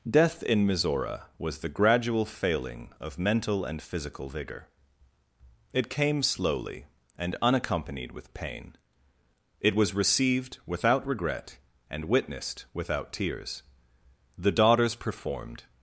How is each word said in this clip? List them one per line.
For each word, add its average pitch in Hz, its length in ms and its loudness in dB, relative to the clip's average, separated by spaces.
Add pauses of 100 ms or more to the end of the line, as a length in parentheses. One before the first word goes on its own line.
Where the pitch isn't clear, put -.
Death 151 320 4
in 104 240 2
Mizora 69 600 0 (120)
was 80 220 -4
the 80 100 -4
gradual 113 560 4
failing 64 640 -2 (100)
of 76 180 -8
mental 104 460 0
and 78 180 -6
physical 71 460 -8
vigor. 67 400 -10 (1040)
It 131 160 0
came 147 360 2
slowly, 67 640 -2 (300)
and 87 240 -2
unaccompanied 82 680 0
with - 240 -16
pain. 60 400 -10 (840)
It 101 160 4
was 101 180 4
received 127 720 0
without 120 400 0
regret, 87 520 -4 (300)
and 78 180 -6
witnessed 85 680 -2
without 80 380 -4
tears. 67 500 -6 (720)
The 92 160 2
daughters 113 440 4
performed 58 680 -8 (180)